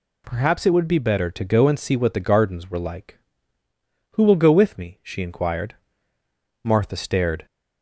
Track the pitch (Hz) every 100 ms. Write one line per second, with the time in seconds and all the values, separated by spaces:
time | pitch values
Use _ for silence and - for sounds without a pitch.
0 | _ _ - 120 143 175 196 175 165 170
1 | 113 101 87 - 95 113 139 147 - 131
2 | 120 104 92 104 107 87 90 87 85 87
3 | - _ _ _ _ _ _ _ _ _
4 | _ - 214 185 160 160 208 - 87 -
5 | - - 87 - 87 85 101 - _ _
6 | _ _ _ _ _ _ 113 110 98 92
7 | - 95 87 80 - _ _ _